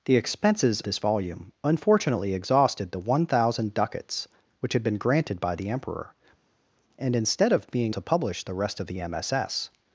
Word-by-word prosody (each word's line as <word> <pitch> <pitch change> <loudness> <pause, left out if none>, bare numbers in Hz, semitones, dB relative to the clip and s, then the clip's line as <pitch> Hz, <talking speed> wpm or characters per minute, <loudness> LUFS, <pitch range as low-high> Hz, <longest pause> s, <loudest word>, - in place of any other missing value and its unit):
The 130 -1 +6
expenses 165 - +2
this 100 -1 -2
volume 95 -5 -2
unfortunately 150 - +3
exhausted 105 -1 +2
the 95 - -6
one 125 - +2
thousand 115 -6 +1
ducats - - -3 0.3
which - - -3
had 125 - +1
been 110 -2 0
granted 125 - +1
by 90 -1 -2
the 95 +3 -6
Emperor, 125 +4 -6 0.9
and, 125 -1 0
instead 110 -3 +3
of - - +3
being 115 -3 -1
to 110 - -4
publish 165 0 -1
the 95 - -8
rest 100 +1 -3
of - - -6
the 90 +1 -7
M 85 -1 -6
S - - -4
S. - - -1
115 Hz, 180 wpm, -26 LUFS, 100-130 Hz, 0.9 s, The